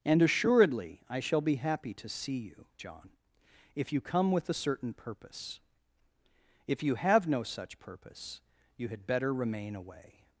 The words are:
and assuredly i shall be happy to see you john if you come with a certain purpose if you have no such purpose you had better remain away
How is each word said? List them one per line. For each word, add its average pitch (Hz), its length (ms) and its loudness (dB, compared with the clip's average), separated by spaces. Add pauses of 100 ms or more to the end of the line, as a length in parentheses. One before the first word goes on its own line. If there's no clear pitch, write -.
and 156 180 6
assuredly 156 880 4
i 127 100 -4
shall 151 220 0
be 151 140 2
happy 135 400 -4
to - 140 -14
see - 280 -6
you 107 300 -12 (100)
john 82 340 -14 (640)
if 143 200 -4
you 139 80 0
come 185 320 2
with 175 160 0
a 170 40 -2
certain 127 400 -4
purpose - 680 -14 (1040)
if 143 160 -4
you 139 120 0
have 185 300 4
no 143 160 2
such - 380 -10
purpose - 640 -16 (340)
you 117 140 -6
had 98 180 -10
better 127 260 2
remain 107 440 -2
away - 480 -16 (160)